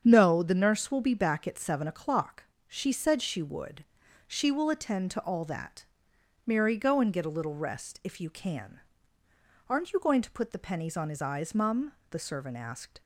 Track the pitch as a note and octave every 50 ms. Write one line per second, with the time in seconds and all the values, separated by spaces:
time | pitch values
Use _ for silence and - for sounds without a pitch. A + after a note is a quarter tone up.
0 | _ A#3 A#3 A3+ G3 F3 E3 E3+ F3+ E3 F#3 F#3 G3 G#3+ G#3+ - - - C4+ C4+
1 | A3+ C4 A#3+ G3+ G3 D#3+ D3+ D#3+ - - - - - - D#3+ C#3 D3+ D#3 - -
2 | - - C4+ G#3 - - _ - - _ _ _ _ _ - - - C#4 B3+ -
3 | - D#4 D#4 B3+ - - - F#3 D#3 C#3+ - D#2 C#2 - - - - _ _ _
4 | _ _ - - _ _ - - - C#4+ C#4 D4 D4+ D#4 D#4 D4+ - - G#3 F#3+
5 | F#3 F#3 - - - F3+ F#3 E3 E3 D3+ D3 - - - _ - - _ _ _
6 | _ _ _ _ _ _ _ _ _ A#3 A3+ A3 G#3+ A3 A#3 G#3 A#3+ C4+ C#4+ C#4+
7 | B3 G#3+ E3+ F3+ D#3 D#3+ D3+ E3 D#3 D#3 D3 D3 D#3 C3 G#2+ - - - - -
8 | - F#3+ - - F3 D#3+ _ - - F#3+ D#3+ B2 G2+ G2 - - _ _ _ _
9 | _ _ _ _ _ _ _ _ _ _ _ _ _ _ B3+ D4 F4 - - F#4
10 | - D#4+ C#4 B3+ A3 - _ - A#3 A3+ - - - - G3 E3 D#3+ E3 - F3
11 | D#3 D#3 D3+ C#3+ D3 C#3 C#3+ C#3+ E3 - - G#3+ G#3+ A3 A3+ B3 C#4+ D4 - _
12 | _ _ - - - - D#3 C#3 C3 C3+ A#2+ A#2+ A#2 A#2 A#2 - - _ _ -
13 | _